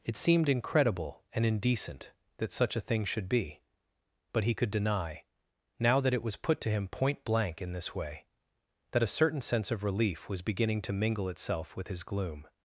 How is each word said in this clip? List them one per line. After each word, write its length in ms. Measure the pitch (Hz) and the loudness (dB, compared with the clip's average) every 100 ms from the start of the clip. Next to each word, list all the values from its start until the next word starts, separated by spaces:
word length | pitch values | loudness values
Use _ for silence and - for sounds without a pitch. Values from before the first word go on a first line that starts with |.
It 120 | - | -2
seemed 340 | 110 - 170 151 | 2 4 4 4
incredible 720 | 127 - 156 127 90 76 - _ | 0 2 4 4 2 -6 -8 _
and 120 | 113 | 0
indecent 640 | 113 110 127 120 - 69 - _ _ - | 2 2 2 0 -2 -6 -14 _ _ -8
that 140 | 110 | -4
such 240 | - 120 | 0 0
a 60 | 117 | 0
thing 240 | - 113 | 0 -2
should 240 | 104 - 95 | 0 -4 0
be, 320 | 123 80 - _ _ _ _ _ _ _ | 0 0 -10 _ _ _ _ _ _ _
but 100 | 117 | 0
he 100 | 107 | 0
could 180 | 113 110 | 0 0
deny, 520 | 104 104 101 82 78 _ _ _ _ _ _ | 2 2 0 -2 -8 _ _ _ _ _ _
now 200 | 117 131 | 2 4
that 140 | 131 | 2
it 100 | 123 | 0
was 120 | 117 | -2
put 240 | - - 156 | -2 0 0
to 80 | 113 | 0
him 180 | 107 98 | -2 -2
point 360 | - 135 143 | -2 -2 -2
blank 380 | - 113 98 80 | 0 0 0 -4
in 120 | 90 | -6
this 200 | 87 - | -4 -4
way, 320 | 95 78 76 _ _ _ _ _ _ _ | -4 -6 -8 _ _ _ _ _ _ _
that 120 | 123 | 0
a 40 | 113 | 0
certain 340 | - 156 151 | 2 2 2
sense 300 | - 117 104 | 0 0 0
of 120 | 107 | -2
relief 440 | 104 98 110 87 - | 0 2 0 0 -6
was 140 | 95 | -4
beginning 400 | 98 98 110 107 | -2 0 0 0
to 100 | - | -2
mingle 360 | 98 110 107 92 | 0 0 0 -2
itself 460 | 87 - 85 80 | -2 -2 -2 -4
with 120 | - 92 | -8 -6
his 160 | 90 | -6
gloom. 440 | - 98 90 76 - _ _ | -4 -2 -2 -6 -14 _ _